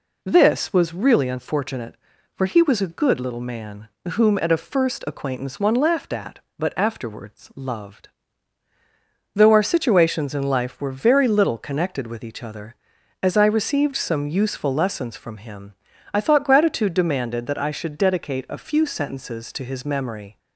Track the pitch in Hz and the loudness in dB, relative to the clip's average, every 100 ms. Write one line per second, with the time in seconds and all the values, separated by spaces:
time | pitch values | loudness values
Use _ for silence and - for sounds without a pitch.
0 | _ _ 185 339 196 - - 185 170 170 | _ _ 2 6 6 4 0 0 0 0
1 | 254 202 127 127 - 147 135 131 117 _ | 2 4 2 -4 -4 -4 -4 -8 -8 _
2 | _ _ _ _ 190 339 330 233 185 - | _ _ _ _ 2 4 4 2 -2 0
3 | - 135 127 120 120 120 107 104 110 _ | 0 0 -2 -4 -6 -6 -8 -12 -16 _
4 | 175 202 220 208 165 160 - 269 262 - | -6 2 4 4 2 0 0 -2 -2 -2
5 | - - 139 127 135 - 202 240 302 330 | -8 -6 -6 -4 -6 -2 0 2 0 -2
6 | - 117 98 - _ - 156 - 214 - | -4 -6 -6 -16 _ -6 -4 0 -2 -2
7 | 117 107 107 _ - - 131 113 101 104 | -8 -8 -14 _ -20 -10 -6 -6 -8 -18
8 | - _ _ _ _ _ _ _ _ _ | -20 _ _ _ _ _ _ _ _ _
9 | _ _ _ 196 220 214 208 339 - 190 | _ _ _ 4 6 6 4 0 4 4
10 | 165 - 143 147 139 131 127 - 139 131 | 4 2 -4 -2 0 0 -2 -6 -8 0
11 | 226 277 262 208 175 117 - 143 180 - | 4 4 4 2 2 0 -4 -2 -2 -4
12 | 117 113 113 - 113 107 107 - _ _ | -6 -8 -10 -10 -12 -10 -14 -18 _ _
13 | _ _ 185 208 208 214 - 277 285 269 | _ _ 0 4 4 2 0 0 0 -2
14 | - 151 147 175 208 - 139 135 190 - | -2 -2 0 0 -2 -2 -2 0 -2 -2
15 | 120 - 117 107 110 104 101 - _ _ | -8 -8 -12 -12 -12 -12 -14 -20 _ _
16 | - 208 254 302 254 269 320 - 208 170 | -4 -2 2 2 6 4 4 0 0 2
17 | 175 135 123 120 120 143 151 147 160 147 | 0 0 -2 -4 -4 -4 -4 -4 -8 0
18 | 190 185 - 131 - 147 - 302 311 - | 0 0 -4 -6 -4 -10 -2 0 0 -2
19 | 139 135 - 117 117 - 123 131 139 143 | -6 -6 -8 -10 -8 -10 -8 -6 -2 -2
20 | 131 107 101 _ _ | -4 -8 -12 _ _